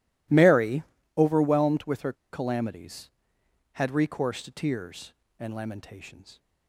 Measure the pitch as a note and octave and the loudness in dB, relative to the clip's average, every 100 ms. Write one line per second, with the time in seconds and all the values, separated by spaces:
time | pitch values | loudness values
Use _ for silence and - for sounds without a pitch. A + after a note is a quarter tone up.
0 | _ _ _ D3+ F3 C3+ A2 C3+ - _ | _ _ _ 8 8 8 2 -4 -8 _
1 | _ - D#3 D#3 D3 D3 D3+ D3+ - C3+ | _ 0 2 4 2 2 2 0 -4 -6
2 | C#3 - _ - B2 A#2+ A2+ F2+ F2 - | -6 -10 _ -8 -4 -4 -4 -8 -18 -18
3 | - _ _ _ _ _ _ - C3+ C#3+ | -20 _ _ _ _ _ _ -6 -2 0
4 | D3+ - C3 A2+ - - D3+ A#2+ F2 - | -2 -2 -6 -6 -14 -8 -6 -6 -10 -16
5 | - _ _ _ A2+ A2 A2 G2+ - G2 | -20 _ _ _ -10 -8 -10 -12 -16 -20
6 | - - F#2+ - _ _ | -20 -20 -20 -20 _ _